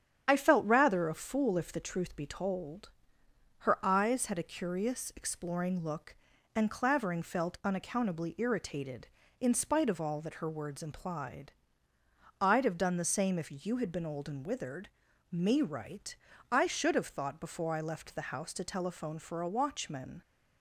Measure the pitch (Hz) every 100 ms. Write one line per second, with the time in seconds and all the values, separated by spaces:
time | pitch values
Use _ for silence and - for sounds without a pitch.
0 | _ _ - 269 - 262 202 240 285 185
1 | 160 160 - 269 262 175 156 160 - 190
2 | 175 - 143 - 190 185 151 175 - _
3 | _ _ _ _ _ _ - - 190 190
4 | 214 254 - 175 - - 175 180 220 254
5 | - - - - 175 175 180 185 160 156
6 | - - _ _ _ - 214 - 254 285
7 | 196 170 165 180 170 - 202 190 - 247
8 | 226 165 170 - 240 202 - 143 135 120
9 | - _ _ _ 247 240 - 302 285 175
10 | 156 151 156 - 160 156 147 143 160 -
11 | 185 165 131 151 139 _ _ _ _ _
12 | _ _ - _ 190 233 254 170 185 175
13 | 170 - 190 175 143 139 190 247 214 175
14 | 165 147 143 143 139 269 127 151 208 _
15 | _ _ _ 170 185 285 208 135 107 196
16 | - - - - _ 254 349 - 311 302
17 | - - 139 147 165 - 165 160 160 156
18 | - - - 131 151 - 175 190 180 -
19 | 156 156 - 170 175 220 285 - - 131
20 | 131 147 _ _ _ _